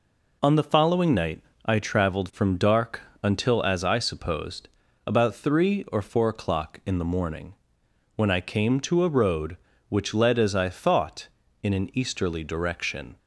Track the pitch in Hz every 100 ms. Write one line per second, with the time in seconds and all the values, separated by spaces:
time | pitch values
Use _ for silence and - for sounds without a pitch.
0 | _ _ _ _ 143 151 143 156 160 180
1 | 175 104 82 80 _ _ - 110 - 110
2 | 98 95 92 - 101 90 104 110 117 -
3 | - _ 104 95 - 117 98 92 90 117
4 | - - - 78 82 - - _ _ _
5 | - 113 117 - 151 151 185 202 - 107
6 | - 120 113 - - 82 78 - - 92
7 | 85 90 87 78 78 - _ _ _ _
8 | _ - 107 90 - 107 107 135 - 175
9 | 180 135 101 80 78 87 _ _ _ 101
10 | 98 107 117 120 107 98 92 - 175 170
11 | 78 - - _ _ _ 104 95 98 123
12 | 127 - 92 82 78 80 87 85 - 73
13 | 64 -